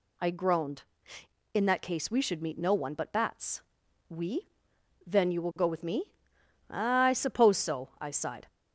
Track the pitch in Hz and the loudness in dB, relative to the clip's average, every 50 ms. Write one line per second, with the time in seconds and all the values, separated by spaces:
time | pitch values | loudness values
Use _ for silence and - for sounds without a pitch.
0 | _ _ _ _ 175 175 180 170 180 185 180 165 156 139 143 - - _ _ _ | _ _ _ _ -4 -4 -2 0 2 2 2 2 0 -2 -6 -10 -14 _ _ _
1 | _ - - - - _ _ _ _ _ _ 214 202 196 190 - - - 175 156 | _ -20 -20 -20 -20 _ _ _ _ _ _ 2 2 2 2 0 -2 -4 -4 -4
2 | - - 214 262 262 - 180 156 165 160 151 160 175 180 208 175 135 135 147 - | -4 -2 -2 -2 0 -2 -4 -4 -4 -6 -4 -2 0 2 2 2 0 -4 -4 -4
3 | 147 - - 208 233 - - _ - - - - _ _ _ _ _ _ _ _ | -6 -4 -2 -2 -2 -2 -4 _ -10 -10 -10 -12 _ _ _ _ _ _ _ _
4 | _ _ 170 160 170 175 233 349 - _ _ _ _ _ _ _ _ _ _ _ | _ _ -8 -6 -4 -4 -4 -6 -8 _ _ _ _ _ _ _ _ _ _ _
5 | _ 180 180 202 180 180 175 170 165 175 - - 185 170 165 - - 165 185 277 | _ 0 2 2 2 4 0 0 -2 -4 0 0 0 0 0 -2 -4 -4 -4 -4
6 | 415 _ _ _ _ _ _ _ _ _ _ _ _ _ - 175 214 240 254 254 | -4 _ _ _ _ _ _ _ _ _ _ _ _ _ -6 -4 -2 0 2 4
7 | 254 262 262 - - 262 - - 240 214 190 - - - 147 127 131 - _ _ | 4 4 2 0 -2 -4 4 8 8 8 8 4 -2 -4 -4 -4 -6 -12 _ _
8 | - 147 139 - - 139 123 - - _ _ _ _ _ | -10 -8 -6 -6 -6 -6 -8 -10 -16 _ _ _ _ _